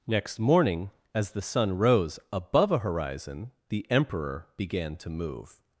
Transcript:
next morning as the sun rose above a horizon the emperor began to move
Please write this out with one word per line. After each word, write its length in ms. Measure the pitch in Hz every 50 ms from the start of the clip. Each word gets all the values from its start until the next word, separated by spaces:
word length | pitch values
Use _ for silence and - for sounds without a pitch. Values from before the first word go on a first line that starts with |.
| _
next 320 | - 110 104 - - - -
morning 500 | 110 127 160 180 160 107 85 82 95 101 _ _ _ _ -
as 180 | 110 101 -
the 120 | - 101 95
sun 340 | - - 131 110 98 92
rose 400 | 92 107 123 123 107 85 78 - - _ _ -
above 380 | 95 87 _ - 143 196 208
a 80 | 180 127
horizon 720 | 101 98 85 82 76 67 69 71 - 71 69 76 107 127 _ _ _ _
the 160 | 107 107 - _
emperor 560 | 120 135 151 - - 85 73 69 69 71 - _ _
began 380 | - 101 85 - 90 82 76 78
to 160 | - - 85
move 500 | 80 82 85 80 65 57 50 - - _ _ _ _ _